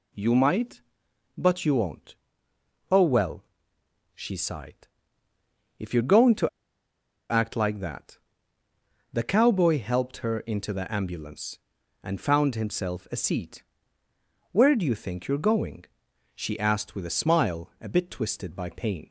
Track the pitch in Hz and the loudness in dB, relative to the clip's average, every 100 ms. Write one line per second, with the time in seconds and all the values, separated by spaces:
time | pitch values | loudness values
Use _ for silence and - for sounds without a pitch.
0 | _ - 107 123 135 190 240 - _ _ | _ -2 2 4 4 2 -4 -10 _ _
1 | _ _ _ - 175 180 151 135 92 - | _ _ _ -2 0 0 0 0 0 -6
2 | - - _ _ _ _ _ _ _ 196 | -18 -20 _ _ _ _ _ _ _ 4
3 | 170 120 87 82 _ _ _ _ _ _ | 6 4 2 -6 _ _ _ _ _ _
4 | _ - - 95 - 80 71 - _ _ | _ -16 -8 -6 -6 -8 -12 -20 _ _
5 | _ _ _ _ _ _ _ _ 110 120 | _ _ _ _ _ _ _ _ -2 0
6 | 113 202 254 220 - _ _ _ _ _ | 4 6 6 4 0 _ _ _ _ _
7 | _ _ _ 113 113 117 107 104 90 65 | _ _ _ 0 0 0 -2 -2 -6 -8
8 | - - _ _ _ _ _ _ _ _ | -16 -20 _ _ _ _ _ _ _ _
9 | _ 117 - 202 240 185 170 151 104 123 | _ -4 0 2 4 4 2 2 0 -2
10 | 127 - 117 113 117 104 101 95 92 104 | -2 -6 -4 -4 -2 -4 -2 -6 -4 -4
11 | 92 85 73 73 - - _ _ _ _ | -4 -6 -10 -10 -12 -12 _ _ _ _
12 | 98 98 - 147 147 117 107 - 90 90 | -8 -4 0 2 2 0 -4 -4 -4 -6
13 | - 120 - 147 85 - _ _ _ _ | -8 -6 -2 -2 -4 -16 _ _ _ _
14 | _ _ _ _ _ 175 277 262 160 107 | _ _ _ _ _ 4 6 4 2 -2
15 | - 92 - 143 190 220 87 78 - _ | -4 -8 -4 0 2 2 -2 -8 -20 _
16 | _ _ _ - - - 107 107 - 101 | _ _ _ -10 -8 0 0 0 -2 -8
17 | 87 - 156 165 113 82 85 _ 107 170 | -4 -2 2 2 2 -2 -8 _ -2 -2
18 | 180 - 110 - 90 90 90 - 117 87 | -2 -6 -4 -4 -8 -6 -8 -4 -4 -4
19 | - | -8